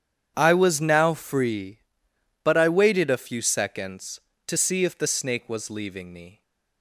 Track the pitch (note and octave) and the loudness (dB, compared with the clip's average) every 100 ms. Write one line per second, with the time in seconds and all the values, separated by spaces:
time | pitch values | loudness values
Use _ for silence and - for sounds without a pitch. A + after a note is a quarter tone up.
0 | _ _ _ - D#3 F3+ F#3 D3 D#3 D3+ | _ _ _ 2 4 6 4 2 2 4
1 | E3 D#3 - C#3 B2 G#2 F#2+ G#2+ _ _ | 4 0 -4 -2 0 -2 -10 -18 _ _
2 | _ _ _ _ D#3 D#3+ E3 F3 G#3 F#3 | _ _ _ _ 0 4 4 4 4 4
3 | D3+ B2+ - A#2+ - - G2+ - F#2+ F#2+ | 0 -2 -4 -4 -2 -2 -4 -6 -10 -12
4 | - - _ _ - E3+ - F#3 F3+ - | -16 -18 _ _ -8 -4 -2 0 -2 -2
5 | D#3 - C3+ A#2+ - A2+ - G#2+ G#2 F#2+ | -4 -2 -4 -6 -6 -10 -8 -10 -10 -10
6 | F2+ F2 F2 G#2 _ _ _ _ | -14 -18 -20 _ _ _ _ _